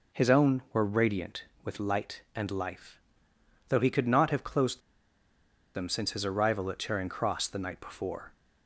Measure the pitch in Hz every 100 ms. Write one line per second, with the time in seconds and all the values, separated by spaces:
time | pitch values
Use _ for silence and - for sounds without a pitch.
0 | _ - 123 135 143 131 - 113 104 107
1 | 113 101 85 - - _ - - 101 101
2 | - - _ - 101 98 90 90 - -
3 | _ _ _ _ _ _ _ 131 127 139
4 | 120 127 151 143 - 147 127 - _ _
5 | _ _ _ _ _ _ _ 98 90 -
6 | 104 101 98 98 107 104 95 90 - 104
7 | 92 - 110 87 - 98 92 90 - -
8 | 95 85 - _ _ _